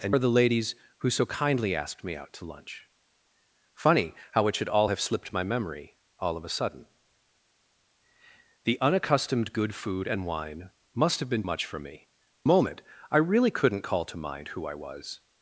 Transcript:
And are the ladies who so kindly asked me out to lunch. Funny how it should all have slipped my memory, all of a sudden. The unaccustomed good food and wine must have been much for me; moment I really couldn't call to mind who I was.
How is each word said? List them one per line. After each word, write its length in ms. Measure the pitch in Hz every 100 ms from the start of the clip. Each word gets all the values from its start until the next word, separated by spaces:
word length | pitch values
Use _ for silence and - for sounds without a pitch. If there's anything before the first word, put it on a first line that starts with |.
And 140 | 101
are 80 | 131
the 120 | 127
ladies 460 | 120 120 117 110 - - _
who 120 | 127
so 160 | - 123
kindly 480 | - 147 131 107
asked 300 | 82 73 -
me 120 | 92 78
out 180 | 69
to 120 | - 85
lunch. 420 | 76 - - - _ _ _ _ _ _ _ _
Funny 400 | - 151 165 82 - -
how 140 | 113 107
it 80 | -
should 120 | 104
all 220 | 104 107
have 120 | 98
slipped 320 | - 110 -
my 120 | 98
memory, 540 | 92 120 92 73 76 _ _ _
all 180 | 90 82
of 80 |
a 60 | 80
sudden. 360 | - 117 67 - _ _ _ _ _ _ _ _ _ _ _ _ _ - - _ _
The 160 | - 117
unaccustomed 720 | 135 185 - 139 - 123 107
good 220 | 113 107
food 340 | - - 95 95
and 180 | 107 90
wine 440 | 80 76 78 95 _ _
must 260 | 117 165 -
have 100 | 131
been 140 | 117
much 240 | 92 82
for 140 | - 80
me; 280 | 71 78 _ _ _ _ 131
moment 320 | 185 104 - - - -
I 60 | 147
really 340 | 165 220 247
couldn't 320 | - 131 101
call 220 | - 92
to 120 | 85 87
mind 340 | 73 71 73
who 160 | - 78
I 100 | 73
was. 420 | 71 71 - - _ _